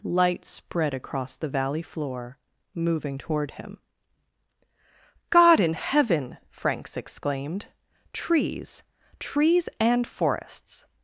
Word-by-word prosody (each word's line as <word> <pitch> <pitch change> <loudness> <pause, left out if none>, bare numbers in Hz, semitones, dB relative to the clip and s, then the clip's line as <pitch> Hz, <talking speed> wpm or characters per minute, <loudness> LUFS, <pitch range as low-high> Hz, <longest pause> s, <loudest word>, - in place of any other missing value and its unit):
Light 180 0 +2
spread 155 -5 -2
across 130 0 -5
the 155 - -5
valley 135 +3 -1
floor, 130 -6 -7 0.3
moving 165 -5 -2
toward 150 0 -3
him. - - -12 1.5
"God 340 -1 +9
in 165 -3 +3
heaven!" 170 - +1
Franks - - -3
exclaimed. 145 +8 -4 0.5
Trees, 335 -2 -1 0.4
trees 325 +4 +3
and 240 +2 +3
forests. - - -4
160 Hz, 100 wpm, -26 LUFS, 140-230 Hz, 1.5 s, God